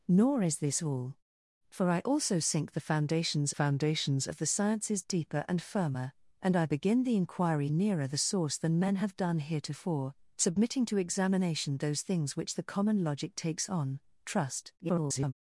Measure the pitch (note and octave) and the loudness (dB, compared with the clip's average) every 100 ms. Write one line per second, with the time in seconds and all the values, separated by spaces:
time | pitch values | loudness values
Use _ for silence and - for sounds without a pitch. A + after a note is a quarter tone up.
0 | - F3+ B3 C#4 F3 - D3 - D#3 C3+ | 6 6 6 4 0 0 -2 -2 -2 -2
1 | B2 - _ _ _ _ _ - F3+ E3+ | -4 -10 _ _ _ _ _ 0 2 2
2 | - D4 - F3 - D#3 C#3+ - - D#3 | 0 0 2 0 2 0 -2 -6 0 0
3 | D3 E3 E3 D3+ C#3+ - C#3+ C#3 D3+ D#3 | 2 0 0 0 -2 0 0 2 0 0
4 | - C3+ - - D#3 - G#3 A3 - G3+ | 0 0 -2 -4 -2 0 0 -2 -2 -4
5 | - F3+ D3+ D3+ - F3+ - G#3 E3 B2+ | -2 -2 -2 -4 -2 -4 -2 -2 0 -2
6 | C3 _ - _ F#3+ F3+ D#3 D3 F#3+ A#3 | -6 _ -20 _ 2 2 2 0 2 2
7 | B3+ A3 E3+ - F3 D3+ C#3+ D#3 G#3+ F3 | 2 2 0 0 0 2 2 2 2 0
8 | C3+ C#3 - G3 D3+ - E3 E3 F#3+ G3 | 0 -2 0 0 0 0 0 2 2 0
9 | G#3 - F3+ E3 C#3+ D#3 - C#3+ F#3+ D3+ | -2 -2 0 0 -2 -4 -4 -8 -4 -2
10 | C3+ - - - G3 F3 A#3+ C#4 A3+ G3+ | -4 -10 -20 -2 0 2 2 2 0 0
11 | F3 - F#3+ F#3+ F3+ D#3 - C#3 D3+ D3 | 0 0 2 2 2 0 -2 -2 0 -2
12 | - F3+ C#3+ - - - - G3+ G#3 G#3+ | -2 -2 0 -4 -6 -6 -4 -2 2 2
13 | D#3+ C#3+ D#3 - E3 D#3 - F3+ C3+ C#3 | 0 -2 -6 -4 -4 -4 -2 -2 -2 -4
14 | _ _ - G#3 C#3 - - _ E3 E3+ | _ _ -4 -2 -2 -6 -12 _ -2 0
15 | D3 C3 C3 - | 0 0 -2 -4